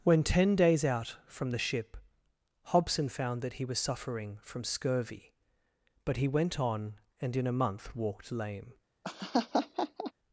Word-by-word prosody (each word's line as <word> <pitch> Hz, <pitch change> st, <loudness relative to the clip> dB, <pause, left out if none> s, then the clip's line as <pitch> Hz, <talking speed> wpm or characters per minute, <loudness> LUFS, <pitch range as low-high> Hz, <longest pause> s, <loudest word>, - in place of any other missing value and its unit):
When 165 Hz, -3 st, +7 dB
ten 185 Hz, +6 st, +5 dB
days 165 Hz, -5 st, +7 dB
out 120 Hz, -6 st, 0 dB
from 130 Hz, -2 st, -5 dB
the 120 Hz, -, -1 dB
ship 115 Hz, -1 st, -2 dB, 0.7 s
Hobson 170 Hz, -4 st, +3 dB
found 120 Hz, -2 st, -3 dB
that 125 Hz, -1 st, -4 dB
he 130 Hz, -, -5 dB
was 125 Hz, -4 st, -1 dB
suffering 110 Hz, -5 st, -3 dB
from 125 Hz, -, -9 dB
scurvy, 125 Hz, +1 st, -2 dB, 0.7 s
but 135 Hz, -4 st, -1 dB
he 140 Hz, +2 st, +2 dB
went 155 Hz, +3 st, +1 dB
on 105 Hz, -4 st, -2 dB, 0.2 s
and 125 Hz, -3 st, -2 dB
in 130 Hz, -1 st, +1 dB
a 125 Hz, 0 st, 0 dB
month 120 Hz, -4 st, -2 dB
walked 105 Hz, -3 st, -5 dB
lame. 105 Hz, -5 st, -7 dB
125 Hz, 145 wpm, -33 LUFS, 115-140 Hz, 0.7 s, When